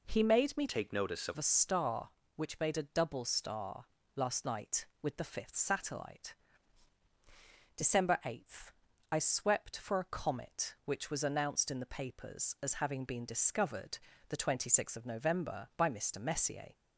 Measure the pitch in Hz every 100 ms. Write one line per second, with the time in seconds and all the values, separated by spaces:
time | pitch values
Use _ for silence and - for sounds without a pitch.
0 | - 220 220 226 285 - 285 - 101 101
1 | 95 85 - 90 - - - 185 139 113
2 | - _ _ - 156 - 156 156 143 -
3 | 165 135 120 - - 107 98 - - _
4 | _ - 127 - 139 110 107 - - _
5 | 147 - 160 - - - - 196 - -
6 | - - - - _ _ _ - - _
7 | _ _ - - - - - - 247 196
8 | 180 170 139 113 - - - _ _ _
9 | _ 160 - - 208 208 - - - 190
10 | 180 - - 123 - - - - - 139
11 | - 147 143 147 147 - - 131 127 -
12 | 131 - - - - - 139 - 143 135
13 | 131 123 120 113 - - 180 98 - -
14 | - - - - - 127 117 - - 117
15 | 120 113 147 180 147 98 - - 165 104
16 | - - 123 - - 98 101 - _